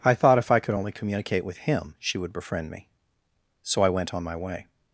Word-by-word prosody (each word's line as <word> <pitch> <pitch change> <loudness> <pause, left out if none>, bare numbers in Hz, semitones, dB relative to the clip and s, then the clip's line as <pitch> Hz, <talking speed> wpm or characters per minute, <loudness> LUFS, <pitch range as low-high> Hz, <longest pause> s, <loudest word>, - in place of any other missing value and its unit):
I 125 - +7
thought 130 +1 +8
if 120 - 0
I 120 - +8
could 110 -1 -2
only 100 +1 -3
communicate 100 -3 -3
with 90 -3 -9
him 75 +2 -2
she - - -1
would - - -6
befriend 80 -1 -6
me, - - -14 0.7
so - - +1
I 95 - +6
went 90 -1 -2
on 90 -1 -4
my 85 0 -6
way. 90 0 -8
95 Hz, 230 wpm, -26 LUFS, 85-105 Hz, 0.7 s, thought